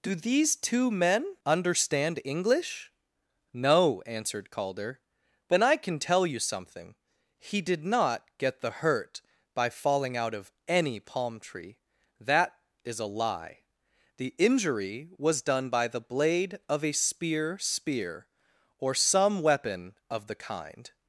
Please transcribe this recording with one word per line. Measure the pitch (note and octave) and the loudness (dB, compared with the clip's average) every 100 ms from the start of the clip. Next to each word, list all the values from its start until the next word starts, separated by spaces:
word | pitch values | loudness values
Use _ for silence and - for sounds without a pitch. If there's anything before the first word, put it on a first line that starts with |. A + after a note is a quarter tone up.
Do | B3+ | -4
these | E3+ A3+ C4+ D4+ | -4 0 2 2
two | - - A#3+ B3+ | 0 0 2 2
men | G3 F3 G#3 F#4 F#4+ | 2 2 2 0 -6
understand | C#3 E3 F3+ F3 - C#3+ D3+ E3 | 0 2 2 0 0 0 0 -4
English?" | C3+ D3+ G3 C#4+ - - - _ _ _ _ _ _ | -6 -2 -2 -2 -6 -12 -14 _ _ _ _ _ _
"No," | B2 C3+ E3 E3+ F#2+ A#2 | -2 4 6 6 2 -6
answered | A2+ G#2+ G#2+ G2 | -6 -6 -8 -8
Calder. | - F#2+ F#2 G#2+ C3+ _ _ _ _ _ | -6 -6 -6 -10 -10 _ _ _ _ _
"Then | F3+ | 4
I | A#3 D#4 | 4 2
can | - D#3 | 0 -6
tell | - F3+ | 2 2
you | F3+ A#2+ | 2 -2
something. | - G2+ F2+ - F2 - _ _ _ _ | -4 -4 -10 -16 -18 -20 _ _ _ _
He | - G#3 | -4 -2
did | E3+ E3+ | 0 -2
not | E3 A#3+ D#3 A#2 _ _ | 0 2 2 0 _ _
get | C3 - | -4 -2
the | A#2 - | -6 0
hurt | D#3+ B2 - - _ _ _ | 2 2 -2 -16 _ _ _
by | - A#2+ | -2 -2
falling | - C#3+ C#3+ C3 B2 | 0 0 2 0 -4
out | A#2 | -4
of | G#2+ F#2+ _ - | -6 -12 _ 0
any | F3 D3+ G#2+ | 0 0 -4
palm | - C3 B2 A2+ | -6 -4 -4 -6
tree. | - G2 E2+ A#2+ _ _ _ _ | -14 -14 -14 -20 _ _ _ _
That | A2+ D3+ F3+ _ _ _ | 2 4 2 _ _ _
is | A#2+ A2 | -10 -6
a | |
lie. | G#2+ G#2 A2+ F2+ E2 - _ _ _ _ _ - | -6 -2 -2 -2 -10 -18 _ _ _ _ _ -8
The | B2+ - | -8 2
injury | G#3 C4 F#3 A2+ F#2+ A2+ E3 F#3 | 4 4 2 -2 -4 -8 -14 -2
was | D3 D3 | 0 2
done | - C3 C3 | 0 0 2
by | A#2+ A#2+ | 0 0
the | A#2+ | -2
blade | A2+ B2+ D#3 F3 F#3+ G3 - | -4 0 2 2 -2 -8 -4
of | D3 | -2
a | D3+ | 0
spear | D3 - - E3 D#3 D#3 F#3+ | 0 0 -2 -2 -2 -2 -4
spear | - - - B2+ F2+ D#2+ _ _ _ _ _ _ | -4 -4 -2 -2 -4 -8 _ _ _ _ _ _
or | C3+ | -2
some | C3 - F#3+ G3+ G3+ | 2 4 4 4 4
weapon | D#3 C#3+ A2+ F#2+ F2+ _ _ | 4 2 0 -6 -10 _ _
of | A2+ G#2 | -10 -8
the | G#2 | -12
kind." | - G2 D2+ - A#2+ _ | -8 -10 -10 -16 -20 _